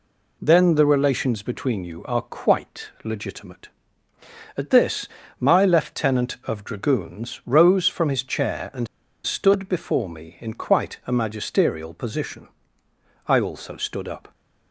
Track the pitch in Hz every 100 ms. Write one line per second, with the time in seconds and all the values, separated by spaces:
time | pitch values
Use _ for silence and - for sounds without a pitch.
0 | _ _ _ _ 123 170 180 151 147 143
1 | 143 135 131 107 - - 135 107 87 82
2 | - 120 - - - 139 - - - _
3 | 113 107 101 - 92 87 - _ _ _
4 | _ _ - - - - 139 254 123 -
5 | - - - _ 127 180 196 170 - -
6 | 139 127 123 - - 107 101 104 143 120
7 | 82 90 117 - - 143 175 190 - -
8 | 156 135 - - 120 78 92 127 120 _
9 | _ _ - - 196 196 190 185 - 147
10 | 92 82 82 - 113 107 - 180 98 -
11 | - 123 110 107 - - 160 82 80 85
12 | 117 139 - - - _ _ _ _ _
13 | _ _ - 131 98 78 - 73 - 101
14 | 90 80 - _ _ _ _